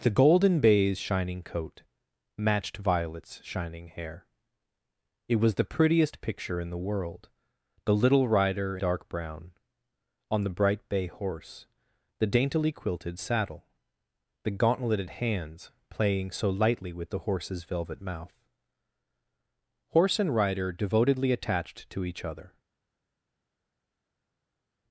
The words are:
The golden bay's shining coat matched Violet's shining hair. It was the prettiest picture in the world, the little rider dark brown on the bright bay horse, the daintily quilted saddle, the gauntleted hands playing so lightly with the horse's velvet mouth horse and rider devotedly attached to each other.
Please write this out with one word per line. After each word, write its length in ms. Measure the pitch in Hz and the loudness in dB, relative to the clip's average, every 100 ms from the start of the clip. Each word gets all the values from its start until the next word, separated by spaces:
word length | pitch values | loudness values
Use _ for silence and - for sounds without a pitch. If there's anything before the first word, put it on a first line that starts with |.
The 200 | 123 104 | 2 6
golden 400 | 143 175 196 165 | 6 6 4 6
bay's 360 | 117 104 98 95 | 6 6 4 0
shining 460 | - 95 90 90 | -2 0 0 -6
coat 400 | - 85 78 - _ _ _ _ _ | -6 -6 -6 -12 _ _ _ _ _
matched 420 | - 107 104 - - | -2 0 0 -2 -2
Violet's 640 | 98 87 82 80 - - | 0 0 0 -8 -14 -20
shining 460 | - 95 85 85 85 | -8 -6 -6 -8 -12
hair. 360 | - 82 85 _ _ _ _ _ _ _ _ _ _ - | -10 -10 -12 _ _ _ _ _ _ _ _ _ _ -2
It 80 | |
was 200 | 117 113 | 2 2
the 160 | 107 107 | 2 -2
prettiest 500 | - 160 165 156 - | 2 4 4 2 -2
picture 380 | - - - 90 | -8 -8 -6 -4
in 120 | 87 | -4
the 140 | 87 | -4
world, 440 | 92 104 87 - - _ _ _ _ _ | -4 -4 -4 -10 -20 _ _ _ _ _
the 80 | - | 0
little 340 | 104 123 135 123 | 4 4 4 4
rider 480 | 107 98 95 98 95 | 4 4 0 -4 -2
dark 320 | 92 90 - | 0 0 -4
brown 400 | 85 82 80 87 _ _ _ _ _ _ _ _ | -6 -6 -8 -14 _ _ _ _ _ _ _ _
on 100 | 107 | -2
the 140 | 98 | -2
bright 340 | 87 101 101 _ | 2 2 2 _
bay 160 | 98 | -2
horse, 600 | 90 - 98 82 - - - _ _ _ _ _ | -2 -6 -6 -6 -12 -20 -20 _ _ _ _ _
the 80 | |
daintily 480 | 107 120 135 156 151 | 0 2 2 0 -2
quilted 460 | - 104 87 - 90 | -2 -4 -4 -6 -8
saddle, 480 | - 117 101 - _ _ _ _ _ _ _ _ | -2 -2 -2 -8 _ _ _ _ _ _ _ _
the 60 | 110 | -6
gauntleted 720 | 101 117 123 123 104 92 - | 2 2 2 0 0 -2 -4
hands 500 | 117 101 78 82 - _ _ | -2 -2 -4 -12 -20 _ _
playing 400 | - 104 98 95 | -2 0 0 -4
so 180 | - 101 | -2 -2
lightly 460 | 95 110 120 92 | 2 2 0 -6
with 160 | 87 85 | -8 -6
the 180 | 95 - | -4 -2
horse's 340 | 95 - 90 | -2 -2 -8
velvet 380 | - 87 82 76 | -4 -6 -4 -8
mouth 320 | 98 82 82 _ _ _ _ _ _ _ _ _ _ _ _ _ _ _ _ | -8 -8 -12 _ _ _ _ _ _ _ _ _ _ _ _ _ _ _ _
horse 300 | 160 190 - | 2 2 0
and 160 | 190 | 0
rider 380 | 113 101 95 92 | 2 0 0 -4
devotedly 580 | 87 101 110 123 131 131 | -2 0 4 4 2 0
attached 600 | 123 - 90 - - - | 0 -2 -4 -4 -16 -12
to 140 | - | -6
each 200 | 90 - | -6 -6
other. 300 | 82 78 80 _ _ _ _ _ _ _ _ _ _ _ _ _ _ _ _ _ _ _ _ _ _ _ _ | -10 -10 -16 _ _ _ _ _ _ _ _ _ _ _ _ _ _ _ _ _ _ _ _ _ _ _ _